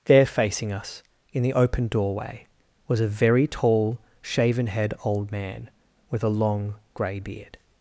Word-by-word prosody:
There 135 Hz, -1 st, +9 dB
facing 105 Hz, -3 st, -1 dB
us 95 Hz, -, -9 dB, 0.3 s
in 130 Hz, -, -1 dB
the 130 Hz, +2 st, +1 dB
open 125 Hz, -1 st, +2 dB
doorway 105 Hz, -2 st, -3 dB, 0.4 s
was 120 Hz, -2 st, +1 dB
a 110 Hz, -, +2 dB
very 115 Hz, +6 st, +4 dB
tall, 115 Hz, -4 st, +2 dB, 0.2 s
shaven 120 Hz, -1 st, +1 dB
head 105 Hz, 0 st, -2 dB
old 105 Hz, -1 st, -2 dB
man 95 Hz, -, -8 dB, 0.4 s
with 115 Hz, -, -3 dB
a 110 Hz, -, +3 dB
long 105 Hz, -1 st, -1 dB, 0.2 s
grey 100 Hz, -3 st, -3 dB
beard. 100 Hz, +1 st, -13 dB
110 Hz, 155 wpm, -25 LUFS, 105-120 Hz, 0.4 s, There